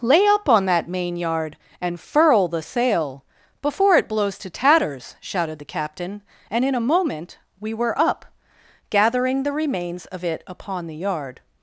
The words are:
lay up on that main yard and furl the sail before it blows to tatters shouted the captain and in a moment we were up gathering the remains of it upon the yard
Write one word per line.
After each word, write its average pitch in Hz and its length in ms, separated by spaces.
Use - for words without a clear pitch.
lay 302 220
up 415 240
on 202 160
that 175 240
main 180 260
yard 165 420
and 175 200
furl 277 480
the 160 160
sail 170 600
before 381 360
it 247 100
blows 208 320
to 185 100
tatters 208 720
shouted 156 400
the 147 60
captain 180 580
and 233 140
in 269 100
a 254 60
moment 233 580
we 214 140
were 233 260
up - 260
gathering 247 520
the 285 80
remains 185 540
of 175 180
it 165 240
upon 185 400
the 156 80
yard 151 460